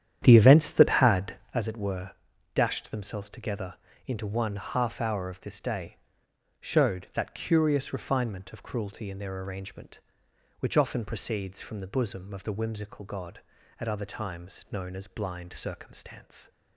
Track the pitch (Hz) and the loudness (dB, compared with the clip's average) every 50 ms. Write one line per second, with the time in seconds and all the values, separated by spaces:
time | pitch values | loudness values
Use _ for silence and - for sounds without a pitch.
0 | _ _ _ _ - 127 117 113 101 127 143 160 - - - - 156 - - - | _ _ _ _ 10 12 12 12 12 12 10 10 8 2 6 6 6 6 6 4
1 | 135 117 101 92 98 - - - - - - 123 101 110 107 117 104 101 95 90 | 6 4 4 2 -2 -6 -12 -16 -20 -6 -4 -2 -2 -2 -4 -4 -4 -4 -4 -4
2 | 90 92 - _ _ _ _ _ _ _ _ 135 120 110 - - - - - 110 | -6 -10 -14 _ _ _ _ _ _ _ _ 0 0 0 0 -6 -8 -8 -8 -8
3 | 101 - - 104 98 - - 110 - 113 101 98 98 90 - _ _ - - _ | -8 -6 -8 -8 -8 -10 -14 -8 -6 -6 -4 -4 -6 -10 -10 _ _ -20 -20 _
4 | - - 120 104 110 101 104 117 117 107 101 98 - - - 127 123 113 - - | -8 -6 -6 -4 -4 -4 -2 -2 -2 -2 -2 -6 -8 -4 -2 -2 -2 -2 -2 -4
5 | 120 113 107 98 92 92 90 - - - - - - 127 110 98 87 - - _ | -4 -2 -2 -2 -4 -6 -8 -10 -12 -12 -12 -6 -6 -4 -4 -4 -6 -10 -14 _
6 | _ _ _ _ _ _ _ _ _ _ _ _ - - - 156 143 117 92 90 | _ _ _ _ _ _ _ _ _ _ _ _ -12 0 2 4 4 4 0 -4
7 | - - _ - 85 - _ - - - 165 160 156 156 147 139 139 - - 120 | -8 -8 _ -6 -6 -6 _ -14 -2 2 2 2 4 2 0 0 -2 -4 -8 -8
8 | - - 139 131 123 113 101 92 95 - - - - - - 120 107 98 - - | -2 -2 0 0 0 -2 -6 -8 -10 -12 -16 -16 -12 -6 -6 -4 -4 -6 -8 -10
9 | 110 98 98 98 101 98 95 95 95 95 95 98 95 - - - 90 - - - | -10 -8 -8 -8 -8 -6 -6 -6 -6 -6 -8 -8 -10 -10 -12 -16 -16 -16 -18 -20
10 | _ _ _ _ _ _ _ _ _ _ _ _ - - - 156 135 - - 127 | _ _ _ _ _ _ _ _ _ _ _ _ -4 2 2 2 2 2 -2 -4
11 | 107 - 120 101 - - 117 101 98 95 92 - - - 117 104 95 95 - 131 | -4 -4 -4 -4 -2 -2 -2 -2 -4 -6 -8 -10 -10 -8 -8 -10 -8 -4 -2 -2
12 | 123 101 - 92 90 101 101 95 - 113 101 104 113 113 110 104 104 - - - | -2 -2 -4 -10 -10 -10 -10 -8 -6 -6 -4 -4 -4 -4 -4 -6 -8 -10 -12 -16
13 | 101 92 104 98 90 87 - - _ _ _ _ _ _ _ _ 117 110 107 101 | -12 -8 -8 -8 -8 -10 -14 -18 _ _ _ _ _ _ _ _ -6 -4 -4 -4
14 | 104 - - - 110 95 87 85 87 90 - - - _ 120 98 92 92 92 95 | -6 -8 -6 -6 -6 -6 -6 -10 -10 -12 -12 -14 -10 _ -6 -6 -6 -6 -8 -8
15 | 95 - _ - 104 92 90 87 87 90 - - - 101 87 - - - - - | -10 -10 _ -6 -4 -4 -4 -8 -10 -10 -10 -6 -6 -6 -8 -8 -14 -14 -12 -12
16 | - - - - - _ - - - - _ _ _ _ _ | -12 -12 -16 -18 -16 _ -12 -12 -12 -12 _ _ _ _ _